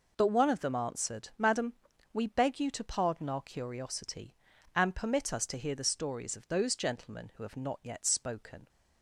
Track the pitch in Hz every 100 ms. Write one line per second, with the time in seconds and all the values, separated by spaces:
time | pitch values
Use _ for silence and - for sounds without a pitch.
0 | _ - 208 220 285 233 143 127 120 -
1 | - 113 - - 220 220 240 - _ _
2 | _ 214 226 - 262 - 285 - 214 -
3 | 180 165 147 135 - 143 123 123 131 -
4 | - - 113 _ _ - - - 185 190
5 | 226 269 - 120 - 127 147 135 131 -
6 | 151 123 120 107 - 170 240 - 151 120
7 | - 113 117 - 107 - 131 120 120 117
8 | - - 127 113 - 85 71 _ _ _